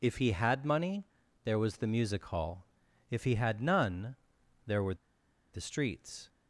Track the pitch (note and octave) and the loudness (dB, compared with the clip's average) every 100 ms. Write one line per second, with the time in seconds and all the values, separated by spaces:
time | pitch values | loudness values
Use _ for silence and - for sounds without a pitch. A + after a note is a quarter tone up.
0 | B2 - B2 E2+ A#2 C3 D3 D3+ F3+ G3+ | 2 2 2 4 2 2 0 0 0 -4
1 | - _ _ _ - A2 A2 - A2+ A2+ | -8 _ _ _ 0 2 2 0 0 2
2 | A2 G2+ - F2 D#2+ F2+ - _ _ _ | 0 -2 -2 -4 -2 -6 -16 _ _ _
3 | _ A#2+ C3 A2+ A#2+ G#2+ C#3 F#3+ A2+ F2+ | _ -2 0 2 0 0 0 2 2 -2
4 | A2 C3 _ _ _ _ - G#2 F#2+ F2+ | -8 -12 _ _ _ _ -2 0 0 -4
5 | _ _ _ _ _ - - - C3+ - | _ _ _ _ _ -12 -6 -2 -2 -4
6 | - - - _ | -12 -16 -16 _